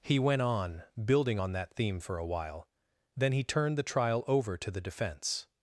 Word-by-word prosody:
He 145 - +3
went 135 0 +4
on, 95 -9 -1 0.2
building 125 -3 +4
on 95 -1 -2
that 95 0 -5
theme 105 -7 -1
for 90 +2 -6
a 85 - -5
while, 80 -1 -5 0.5
then 135 0 +3
he 135 +1 +2
turned 150 +3 +1
the 145 - +2
trial 115 -2 +1
over 135 -9 +2
to 95 +4 -6
the 100 0 -6
defense. - - -3
115 Hz, 205 wpm, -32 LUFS, 90-135 Hz, 0.5 s, went